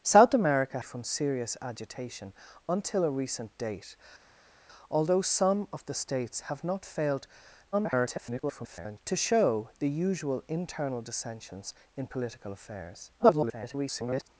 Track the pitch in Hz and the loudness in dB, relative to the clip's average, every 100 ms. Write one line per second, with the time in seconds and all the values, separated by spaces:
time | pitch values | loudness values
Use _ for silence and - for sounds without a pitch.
0 | - 208 247 254 165 139 135 131 - 123 | 10 10 10 8 4 4 2 -4 -8 -10
1 | 117 - 143 131 117 - 127 113 110 - | -8 -2 0 0 -4 -6 -8 -10 -12 -10
2 | 123 - 98 - - - - 185 - 202 | -10 -10 -14 -16 -20 -12 -2 -2 0 2
3 | 165 135 131 - 110 - 113 98 - - | 2 0 -2 -4 -8 -6 -6 -6 -10 -20
4 | - - - - - - - - - 151 | -20 -20 -20 -20 -20 -20 -20 -20 -2 0
5 | 156 185 185 - 190 202 202 147 - 139 | 4 2 2 2 4 2 -2 -10 -8 -8
6 | - 131 120 - - 139 170 190 - - | -2 -2 -2 -8 -8 -6 -4 -6 -6 -2
7 | 151 135 - - - - _ 202 214 127 | 0 0 -4 -20 -20 -20 _ -2 0 2
8 | 123 - - 123 143 - 117 - 95 104 | 0 -2 -6 -4 -4 -6 -14 -10 -10 -10
9 | - 185 - 226 165 110 113 _ 143 151 | -4 -2 2 4 4 2 -4 _ -2 0
10 | 185 180 147 131 - 160 175 - 139 123 | 0 0 -2 -4 -2 -4 -4 -4 -4 -4
11 | 117 - 123 113 - 92 - - - - | -6 -8 -8 -10 -12 -12 -12 -16 -14 -10
12 | 131 135 120 - 101 98 - 101 85 90 | -6 -4 -4 -6 -12 -12 -12 -12 -12 -14
13 | - _ 226 156 120 113 110 139 139 - | -20 _ 6 6 -2 -4 -8 -4 -4 -4
14 | 120 131 - | -4 -4 -4